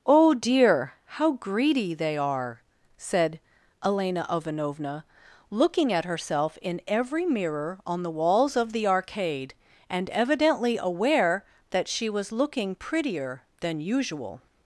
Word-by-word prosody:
"Oh, 310 +3 +9
dear, 250 0 +4
how 315 +1 +1
greedy 240 - +1
they 155 -2 -2
are!" 130 -4 -3 0.3
said 160 -4 0 0.5
Elena 190 -3 0
Ivanovna, 150 -2 -5 0.5
looking 310 - +3
at 165 -1 +1
herself 155 -3 -2
in 175 -2 -5
every 250 - 0
mirror 175 - -2
on 175 0 -3
the 175 - -4
walls 180 - +3
of 230 -2 0
the 225 -3 0
Arcade, 185 -8 -1 0.3
and 185 0 -3
evidently 250 -2 +3
aware 190 - +2 0.2
that 185 -2 0
she 225 - -1
was 205 -1 -4
looking 240 -5 -1
prettier 170 - -4 0.2
than 165 -2 -3
usual. 185 - -3
190 Hz, 125 wpm, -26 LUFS, 160-245 Hz, 0.5 s, Oh